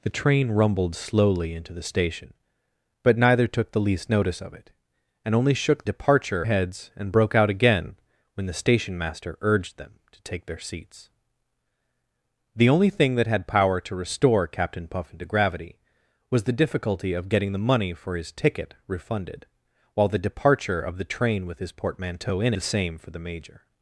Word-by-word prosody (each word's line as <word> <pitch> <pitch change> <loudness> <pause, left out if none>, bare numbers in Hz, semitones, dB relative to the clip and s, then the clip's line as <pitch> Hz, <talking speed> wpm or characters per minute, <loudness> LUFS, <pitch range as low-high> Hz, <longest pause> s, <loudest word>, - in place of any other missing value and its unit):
The - - -2
train 140 -3 +2
rumbled 105 -5 +1
slowly 95 -5 +1
into 85 +2 -12
the 85 0 -11
station, 85 -3 -3 0.7
but 120 -2 +6
neither 125 0 +6
took 115 0 -3
the 110 - 0
least 95 -6 -2
notice 100 -5 +1
of - - -13
it, - - -22 0.5
and 110 0 0
only 135 +5 +4
shook 150 +3 0
departure 140 -3 +1
heads 100 0 -2
and 100 -2 -8
broke 110 0 +4
out 105 -2 +6
again 100 -4 +3 0.4
when 100 -1 -6
the 90 - -6
station 100 0 +1
master 80 0 -7
urged 105 -4 0
them - - -18
to - - -29
take - - -10
their - - -9
seats. - - -13 1.4
The 120 +2 +6
only 180 +9 +6
thing 150 -9 +2
that 115 -1 +2
had 105 -5 -1
power 95 -3 +3
to - - -10
restore 90 -1 +2
Captain 85 -2 -5
Puffin 85 -2 -9
to 90 - -10
gravity 90 -3 -1 0.5
was 125 -3 +1
the 125 - -1
difficulty 105 - -1
of 90 +2 -6
getting 100 -2 +1
the 95 - -4
money 110 -5 +1
for 90 +1 -8
his 85 0 -9
ticket - - -2
refunded, 95 +1 -8 0.5
while 105 -1 +3
the 105 - -1
departure 105 - +1
of 90 +1 -8
the 95 - -6
train 105 -7 -2
with 85 - -11
his - - -8
portmanteau 90 +1 -5
in 120 +1 +2
the 95 - -4
same 90 -4 -2
for - - -19
the 85 - -13
Major. 85 -2 -12
100 Hz, 180 wpm, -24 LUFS, 90-115 Hz, 1.4 s, but